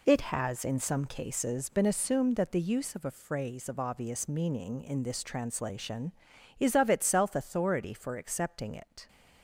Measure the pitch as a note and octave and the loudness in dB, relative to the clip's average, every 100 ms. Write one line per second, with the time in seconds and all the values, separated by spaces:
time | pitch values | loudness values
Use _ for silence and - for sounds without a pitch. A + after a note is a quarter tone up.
0 | - C#4+ - D3 B2+ B2 B2+ C3 - C#3+ | 8 6 4 -2 0 -2 0 0 0 0
1 | C#3+ - - - A#2+ B2 C3+ - G#3 G3+ | -2 -6 -6 -4 -2 -2 0 2 4 2
2 | - C4 B3+ A3+ - F3+ E3+ A#3+ - F#3+ | 0 2 4 2 2 0 0 0 -2 -6
3 | D3 - - C#3+ C3 B2 - B2+ B2+ A#2+ | -8 -8 -4 -4 -2 -6 -8 -4 -4 -2
4 | A#2 A#2+ - D3 E3+ B2+ F2+ B2+ - C#3 | -4 -4 -2 0 0 0 -4 -8 -4 -2
5 | A#2+ B2+ - C3 A#2 - A2 G2 - A2 | -2 -4 -6 -4 -4 -4 -6 -6 -8 -6
6 | D3 - - - - - C4 C4+ A#3 - | -6 -10 -20 -20 -20 0 4 4 6 4
7 | - F#3 G3+ C#3 - E3+ F3+ D#3+ F#2 A2 | 6 4 4 0 -2 0 2 0 -2 -10
8 | - B2 - - E3+ - G#2+ A2+ - - | -8 -8 -6 -4 -4 -4 -8 -8 -14 -20
9 | - - - _ | -20 -20 -20 _